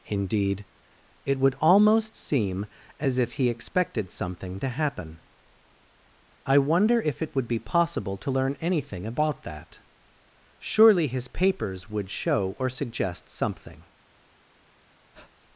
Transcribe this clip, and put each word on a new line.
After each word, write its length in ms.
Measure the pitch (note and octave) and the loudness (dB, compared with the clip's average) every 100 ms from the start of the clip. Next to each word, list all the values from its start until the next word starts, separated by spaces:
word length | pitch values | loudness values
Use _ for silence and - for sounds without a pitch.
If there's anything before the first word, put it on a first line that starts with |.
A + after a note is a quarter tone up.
Indeed, 600 | - G2+ F#2+ G#2+ G2 G2 - _ _ _ _ _ | -4 -4 0 0 0 -2 -6 _ _ _ _ _
it 140 | - C3+ | -4 2
would 160 | C3+ C3+ | 2 4
almost 540 | D#3 G3 G#3 A3 A3 | 4 6 6 4 0
seem 500 | - - C#3+ G2 F#2 G#2 - - - | -8 -2 0 0 -2 -6 -10 -20 -4
as 180 | C#3 B2+ | -2 0
if 160 | B2 | -2
he 160 | - B2 | 0 0
expected 640 | A#2 - F#3 F3 - F#2 | 0 -4 -2 -2 -4 -6
something 480 | - F#2 F2+ F#2 F#2+ | -4 -6 -4 -8 -4
to 100 | C3 | -4
happen... 500 | A#2+ D3+ - D#2+ D#2+ _ _ _ _ _ _ _ _ _ _ _ _ | -2 -4 -4 -10 -12 _ _ _ _ _ _ _ _ _ _ _ _
I 140 | - C#3+ | 2 2
wonder 420 | C#3 E3+ G#3+ A#3+ | 4 2 2 2
if 220 | D#3 - | 0 -4
it 140 | D#3+ | -2
would 120 | C3+ A#2+ | -2 -2
be 120 | A#2 | -4
possible 580 | - E3+ E3+ - G2 G2 | 0 0 2 -2 -4 -6
to 140 | C#3+ | -2
learn 260 | C3 C3+ C#3 | -2 -2 -2
anything 440 | E3 F3+ C3 F#2 | -2 -2 -4 -8
about 380 | G#2 B2 D#3 C#3+ | -6 -2 -2 -4
that! 380 | - D2+ D2+ - _ _ _ _ _ _ _ _ | -10 -12 -14 -20 _ _ _ _ _ _ _ _
Surely 520 | - - A3 F#3+ D3 | -4 6 8 8 2
his 180 | B2+ - | -2 -4
papers 600 | - F#3+ F#3+ G2+ F#2 - | 2 2 2 -4 -6 -4
would 200 | G#2+ F#2+ | -4 -4
show 460 | - E3+ C3 F#2+ - | -4 0 0 0 -2
or 80 | B2+ | -4
suggest 600 | - B2 - G2 F2 - | -2 -6 -2 -4 -4 -10
something... 540 | - A2+ F#2+ - D#2 - _ _ _ _ _ _ _ _ _ _ _ _ - - _ _ | -4 -4 -4 -14 -18 -20 _ _ _ _ _ _ _ _ _ _ _ _ -20 -20 _ _